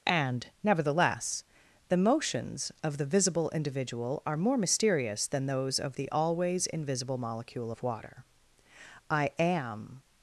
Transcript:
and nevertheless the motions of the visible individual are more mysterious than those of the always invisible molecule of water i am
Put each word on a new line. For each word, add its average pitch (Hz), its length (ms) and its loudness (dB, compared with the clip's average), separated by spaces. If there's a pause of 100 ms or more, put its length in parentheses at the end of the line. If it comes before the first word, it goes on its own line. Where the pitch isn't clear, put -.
and 131 420 2 (160)
nevertheless 160 800 2 (460)
the 180 80 4
motions 180 720 0 (120)
of 147 140 -2
the 147 80 -2
visible 165 480 2
individual 131 720 -4
are 151 120 -2
more 233 200 2
mysterious 160 680 2
than 135 180 -2
those 135 340 0
of 139 160 -4
the 139 160 -6
always 175 560 0
invisible 135 500 -4
molecule 113 540 -6
of 113 140 -8
water 120 420 -6 (880)
i 147 280 2
am 131 640 -2 (200)